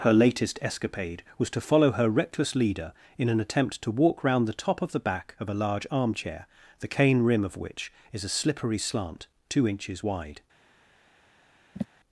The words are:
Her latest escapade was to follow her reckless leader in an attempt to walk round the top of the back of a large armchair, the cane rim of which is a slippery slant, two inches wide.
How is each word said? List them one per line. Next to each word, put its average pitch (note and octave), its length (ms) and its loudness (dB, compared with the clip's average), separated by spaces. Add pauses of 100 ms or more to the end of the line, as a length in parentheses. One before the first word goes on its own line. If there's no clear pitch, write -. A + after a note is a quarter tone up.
Her A2+ 140 6
latest A#2 480 4
escapade G2 580 -6 (160)
was B2 140 -2
to A#2+ 100 -4
follow D3+ 300 6
her A2+ 180 2
reckless C#3 460 -2
leader G2 360 0 (280)
in A#2 100 0
an A2+ 100 2
attempt B2+ 440 -2
to A#2 80 -2
walk D3 320 2
round B2+ 240 2
the A2 60 -4
top - 280 -4
of E3+ 120 -6
the D3 60 -2
back F#2 400 -4
of G2+ 100 -6
a G2+ 40 -4
large G2+ 380 -2
armchair, A2 560 -2 (320)
the - 80 -10
cane C3+ 360 4
rim A#2 200 4
of F#2 140 -6
which - 340 -10 (220)
is G2 100 -8
a F#2+ 60 -6
slippery C3 480 -2
slant, F#2 500 -6 (220)
two C3 180 4
inches G2 380 -4
wide. F2 400 -6 (1700)